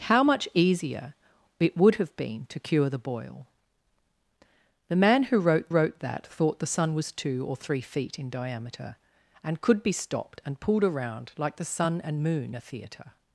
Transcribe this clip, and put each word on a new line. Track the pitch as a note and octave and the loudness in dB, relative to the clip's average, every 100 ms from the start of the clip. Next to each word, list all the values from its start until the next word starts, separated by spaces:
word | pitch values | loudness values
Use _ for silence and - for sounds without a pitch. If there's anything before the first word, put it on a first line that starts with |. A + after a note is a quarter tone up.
How | - B3 | 4 4
much | C#4 C#4 - | 6 2 2
easier | F3 F3+ F3+ D3 B2 - - _ _ _ _ | 4 4 2 -2 -8 -10 -18 _ _ _ _
it | E3+ E3+ | 0 6
would | G3+ | 6
have | G#3+ E3+ | 6 -4
been | - B2+ A2+ B2+ | -4 -8 -8 -10
to | - | -12
cure | - D#3 C#3 | 0 2 2
the | C3 | -2
boil. | C3 A#2+ C2 C3 C3 _ _ _ _ _ _ _ _ _ _ _ _ _ _ | -6 -8 -10 -16 -20 _ _ _ _ _ _ _ _ _ _ _ _ _ _
The | |
man | F3+ G3+ C4 | 4 6 4
who | B3+ A3+ | 4 2
wrote | E3+ D#3+ - | 4 2 2
wrote | E3 D#3 - | 2 2 -2
that | C3 - - | -8 -8 -12
thought | - D#3 - | 0 0 0
the | D#3 | -4
sun | - D#3+ | -2 0
was | D#3 D3+ | 0 -4
two | - D3 B2+ C3+ | -6 -4 -4 -4
or | C3+ | -6
three | - C#3 | -4 -4
feet | - D3 B2+ - | -2 -6 -6 -8
in | C3 | -8
diameter, | B2+ B2+ A#2+ A#2+ - B2+ A#2 _ _ _ _ | -6 -6 -8 -10 -12 -14 -14 _ _ _ _
and | D#3 D#3+ | -8 -2
could | - G#3+ | 2 4
be | G#3+ | 2
stopped | F3 - B2 - - | -4 -4 -6 -6 -12
and | - C#3 | -10 -4
pulled | - G#3+ | 0 2
around | G3 D3 A#2+ A2+ A#2+ - | 2 0 -6 -8 -12 -6
like | D3+ - | -6 -4
the | |
sun | E3+ - E3 E3+ | -10 -2 -2 -2
and | D#3 D3+ | -4 -2
moon | D#3 D#3+ A#2+ | -2 -2 -4
a | A#2+ | -10
theatre. | - A2+ G#2+ - C3+ _ _ | -10 -14 -12 -18 -20 _ _